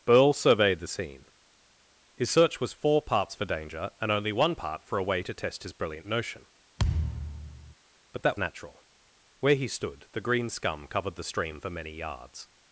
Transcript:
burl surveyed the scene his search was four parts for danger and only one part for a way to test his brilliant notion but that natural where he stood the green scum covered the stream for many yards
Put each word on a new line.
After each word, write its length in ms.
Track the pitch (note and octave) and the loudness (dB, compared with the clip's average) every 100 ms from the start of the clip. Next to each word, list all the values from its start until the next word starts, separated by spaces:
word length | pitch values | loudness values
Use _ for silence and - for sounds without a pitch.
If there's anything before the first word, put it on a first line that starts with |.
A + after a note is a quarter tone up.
burl 280 | - A#2+ C#3 | 8 8 8
surveyed 460 | C#3+ D3 G#2+ G2+ F2 | 6 4 6 6 4
the 80 | F2 | -2
scene 380 | - D#2+ C2+ - _ _ _ _ _ _ _ _ | -6 -8 -10 -20 _ _ _ _ _ _ _ _
his 160 | - B2 | -4 2
search 280 | - E3 - | 6 4 2
was 140 | B2 | -6
four 280 | - D3+ D3+ | 0 2 2
parts 340 | - A2 F#2+ | 2 0 0
for 100 | - | -4
danger 460 | G2 E2 D#2 D#2+ G2 _ | -4 -4 -6 -8 -8 _
and 120 | A2 | 0
only 200 | G#2 G#2 | 0 0
one 240 | G#2 D#3+ | 2 2
part 280 | E3 D#2+ D#2 | 0 -6 -8
for 140 | - G#2 | -4 -2
a 60 | |
way 180 | F#2+ F#2 | 0 -2
to 100 | F#2+ | -2
test 300 | G#2 F#2+ - | -6 -8 -8
his 100 | F#2 | -14
brilliant 340 | - F2 D#2 F#2+ | -8 -8 -6 -4
notion 400 | A2+ A2 C2+ - _ _ - - D#2 D2+ - - - - - - - _ _ _ | -4 -4 -12 -18 _ _ -2 0 2 -2 -6 -10 -12 -14 -18 -20 -20 _ _ _
but 100 | - | -2
that 160 | D3 - | -2 0
natural 460 | F2+ - E2 - _ _ _ _ _ _ | -4 -6 -18 -20 _ _ _ _ _ _
where 140 | C3+ | 2
he 140 | C#3+ C3 | 2 0
stood 380 | - F#2 C#2+ - | -4 -6 -8 -10
the 80 | A2+ | -6
green 300 | G#2+ B2 A#2+ | 0 0 -2
scum 360 | - G2 D#2 C#2+ | -4 -4 -4 -4
covered 300 | G2+ F#2+ F2 | -4 -4 -6
the 80 | |
stream 360 | E2+ - E2 D2+ | -6 -4 -4 -6
for 100 | F#2+ | -8
many 240 | E2+ D#2 | -8 -10
yards 540 | D#2 D#2+ C2 B1 - - _ _ | -10 -10 -10 -14 -18 -20 _ _